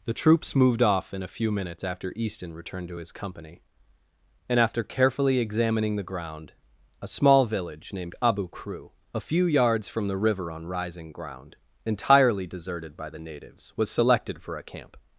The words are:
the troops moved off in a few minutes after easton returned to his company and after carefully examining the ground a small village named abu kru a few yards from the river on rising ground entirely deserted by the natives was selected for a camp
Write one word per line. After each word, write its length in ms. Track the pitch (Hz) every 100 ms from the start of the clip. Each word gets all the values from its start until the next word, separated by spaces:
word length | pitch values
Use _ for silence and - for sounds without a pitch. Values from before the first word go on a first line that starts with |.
the 80 | -
troops 420 | 113 156 165 -
moved 260 | 135 127 113
off 320 | 113 95 -
in 80 | 98
a 60 | 92
few 240 | - 110
minutes 320 | 104 90 85
after 280 | 95 90 92
easton 380 | 104 110 - 87
returned 340 | 80 - 95 87
to 100 | 87
his 160 | 82
company 480 | - 98 90 78 87 _ _ _ _ _ _ _ _ -
and 100 | 120
after 240 | 113 117
carefully 580 | 107 - 131 - 139 131
examining 560 | 113 107 117 110 107 104
the 80 |
ground 500 | 90 92 82 78 78 _ _ _ _ _
a 60 | -
small 380 | - 143 135 117
village 460 | 104 87 78 -
named 240 | 98 87 -
abu 260 | 120 104 90
kru 440 | - 101 87 71 _ _
a 60 | 110
few 260 | - 165 180
yards 440 | 143 120 113 104
from 180 | 113 101
the 100 | 98
river 340 | 110 98 85
on 160 | 80 82
rising 440 | 90 90 85 80
ground 440 | 78 76 65 73 - _ _ 117
entirely 600 | 107 - 139 127 101 92
deserted 500 | 92 82 87 80 82
by 140 | 78
the 100 | 80
natives 520 | 80 73 65 - - -
was 140 | 110
selected 520 | - 120 120 - 85
for 160 | - 78
a 60 |
camp 320 | - 82 - - _